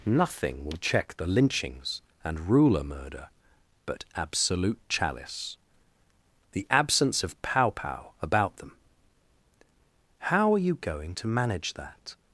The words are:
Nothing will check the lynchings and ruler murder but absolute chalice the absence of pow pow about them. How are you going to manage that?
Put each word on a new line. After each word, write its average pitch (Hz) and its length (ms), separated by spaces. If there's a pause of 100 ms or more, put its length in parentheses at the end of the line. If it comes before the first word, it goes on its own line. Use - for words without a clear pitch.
Nothing 104 600
will 76 140
check - 380
the 85 100
lynchings 95 720 (240)
and 80 240
ruler 117 340
murder 67 440 (580)
but - 280
absolute 90 640 (100)
chalice - 680 (960)
the 98 180
absence 139 540
of - 180
pow 123 280
pow - 420 (100)
about 98 360
them. - 140 (1500)
How 214 360
are 208 40
you 180 180
going 78 400
to - 120
manage 117 460
that? - 420 (180)